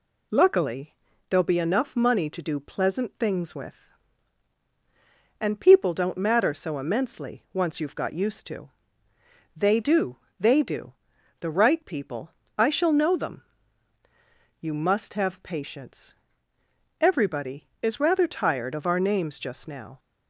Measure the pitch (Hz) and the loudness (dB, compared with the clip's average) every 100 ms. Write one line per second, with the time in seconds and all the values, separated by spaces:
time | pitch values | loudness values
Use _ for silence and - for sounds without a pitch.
0 | _ _ _ 220 370 190 139 127 151 _ | _ _ _ 2 4 2 -2 -4 -12 _
1 | _ _ _ 185 175 175 165 190 262 240 | _ _ _ 0 2 0 2 0 0 0
2 | 240 226 151 - 151 147 - - 190 190 | 2 2 -2 -4 -4 -6 -6 0 0 0
3 | 240 _ 214 190 170 143 165 _ _ _ | -6 _ -2 -2 -4 -8 -12 _ _ _
4 | _ _ _ _ _ _ _ _ _ _ | _ _ _ _ _ _ _ _ _ _
5 | _ _ _ _ 208 208 - 381 185 165 | _ _ _ _ -4 2 8 8 6 0
6 | 180 180 202 233 190 143 165 147 139 220 | -2 0 0 2 0 -2 -6 -4 -2 -2
7 | 262 - 139 - _ 185 175 - 147 - | -4 -6 -12 -12 _ -4 -2 -2 -8 -4
8 | 127 165 208 - - 107 131 _ _ _ | -6 -2 -4 -6 -12 -12 -12 _ _ _
9 | _ _ _ _ _ - 202 220 247 320 | _ _ _ _ _ -2 2 2 2 2
10 | 143 123 _ _ 202 294 240 127 127 _ | 0 -8 _ _ 2 2 0 -6 -8 _
11 | _ _ _ _ 165 156 226 320 - 147 | _ _ _ _ -4 2 4 2 -4 -10
12 | 139 117 156 _ _ - 247 302 339 294 | -6 -10 -10 _ _ 0 0 2 2 2
13 | 302 359 147 - _ _ _ _ _ _ | 2 0 -4 -10 _ _ _ _ _ _
14 | _ _ _ _ _ _ 160 151 165 208 | _ _ _ _ _ _ -6 -2 0 -2
15 | - 214 190 - - 160 139 147 127 - | -2 -4 -4 -4 -8 -8 -8 -12 -16 -18
16 | - _ _ _ _ _ _ _ _ _ | -20 _ _ _ _ _ _ _ _ _
17 | 339 320 196 147 131 139 _ _ 226 220 | 2 4 0 0 -6 -10 _ _ -4 0
18 | 294 370 339 - 185 139 123 151 160 180 | 2 2 0 2 0 0 -4 -4 0 0
19 | 190 208 160 - 135 123 - 143 101 127 | 2 0 -2 -6 -10 -10 -12 -12 -14 -18
20 | _ _ | _ _